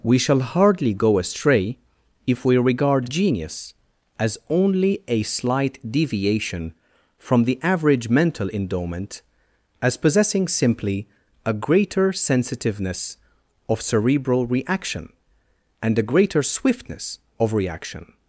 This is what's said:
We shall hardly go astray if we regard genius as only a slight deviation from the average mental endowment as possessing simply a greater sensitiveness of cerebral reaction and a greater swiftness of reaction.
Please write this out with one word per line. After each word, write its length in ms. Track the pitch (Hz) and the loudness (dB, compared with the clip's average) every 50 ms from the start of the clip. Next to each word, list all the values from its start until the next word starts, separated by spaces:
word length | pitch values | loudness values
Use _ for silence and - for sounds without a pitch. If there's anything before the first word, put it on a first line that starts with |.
| - | 4
We 140 | 113 123 | 2 2
shall 220 | 127 - - 143 131 | 2 4 2 2 2
hardly 540 | 131 117 - 170 196 208 196 - 139 117 101 | 0 -2 2 4 4 4 4 2 0 -2 0
go 260 | 98 113 110 104 92 | 2 2 4 4 2
astray 580 | 90 - - - - 147 139 107 95 104 123 _ _ _ _ _ _ _ _ _ _ | 0 -2 -8 -2 2 2 2 2 2 -2 -6 _ _ _ _ _ _ _ _ _ _
if 220 | - 123 - - | -2 -2 2 2
we 100 | 131 127 | 4 4
regard 560 | 127 123 131 127 127 143 143 139 135 123 123 | 4 4 2 2 2 2 2 2 0 0 -2
genius 640 | 135 170 202 196 139 90 78 76 - - - - _ _ _ _ _ _ _ _ _ - | -2 0 0 0 0 -2 -4 -8 -10 -14 -16 -18 _ _ _ _ _ _ _ _ _ -4
as 180 | 113 113 - - _ - | -4 -4 -4 -6 _ -2
only 520 | 151 175 190 196 190 185 185 196 196 - _ - | 0 2 2 2 2 2 2 0 0 -2 _ -2
a 140 | 120 110 | -2 -2
slight 560 | 107 - - - - 123 127 135 139 131 - - - 110 | 0 -2 -6 -4 -2 0 0 0 0 -2 -4 -6 -12 -4
deviation 840 | 113 147 160 127 117 101 95 101 107 110 - - - 87 82 82 - _ _ _ _ _ _ _ _ _ | 0 0 0 0 0 0 0 0 0 0 -2 -6 -6 -6 -8 -8 -10 _ _ _ _ _ _ _ _ _
from 260 | - - 131 120 117 | -2 2 2 4 4
the 140 | 120 127 127 | 2 0 -2
average 460 | - 175 190 175 156 151 143 123 113 110 | 0 0 0 2 4 2 2 2 2 0
mental 400 | 120 139 175 170 - - 104 98 | 2 2 2 2 0 -2 -6 -4
endowment 760 | - 101 98 92 98 90 87 85 85 87 98 - - - _ _ _ _ _ _ _ _ _ _ _ _ | -4 -4 -4 -2 -4 -4 -4 -4 -6 -8 -8 -10 -14 -20 _ _ _ _ _ _ _ _ _ _ _ _
as 160 | 123 127 - | -2 -2 -2
possessing 520 | - - 156 147 208 208 - - 190 190 175 | 2 0 2 2 2 0 2 0 -2 -2 -2
simply 580 | - - 135 120 110 - - 101 98 98 98 _ _ _ _ _ _ _ _ | -2 0 2 2 2 0 -2 -4 -4 -4 -6 _ _ _ _ _ _ _ _
a 60 | 110 | -6
greater 580 | 107 104 101 - 156 196 208 - - 190 190 190 | -4 -4 0 2 2 2 2 2 0 0 0 0
sensitiveness 1040 | 180 - - - 135 127 120 - 127 - - 117 104 101 95 92 92 - - - - _ _ _ _ _ _ _ _ _ _ - | 0 -4 -2 0 0 0 0 -2 -8 -4 -4 -4 -4 -2 -4 -6 -6 -8 -10 -14 -14 _ _ _ _ _ _ _ _ _ _ -2
of 120 | 113 - | -2 -2
cerebral 680 | - - - 110 104 123 143 143 131 135 123 127 123 | -2 -2 0 2 2 2 2 2 2 0 0 0 0
reaction 640 | 120 123 127 131 - 190 190 - - - 82 73 - _ _ _ _ _ _ _ _ _ _ _ _ _ _ | 0 -2 -2 0 -2 -4 -4 -4 -8 -10 -10 -12 -14 _ _ _ _ _ _ _ _ _ _ _ _ _ _
and 160 | - 113 110 | -2 0 0
a 60 | 117 | 0
greater 400 | 110 107 127 175 208 - - 156 | 0 2 2 2 2 4 2 -2
swiftness 760 | 135 - - - - 269 247 - - - - - - - - _ _ _ _ _ | -2 -2 -6 -2 0 0 -2 0 -8 -16 -14 -14 -12 -14 -14 _ _ _ _ _
of 140 | 113 110 | -2 0
reaction. 600 | 107 107 95 90 80 78 - - - 82 82 - _ _ _ | 0 -2 -2 -2 -6 -10 -12 -14 -14 -14 -18 -20 _ _ _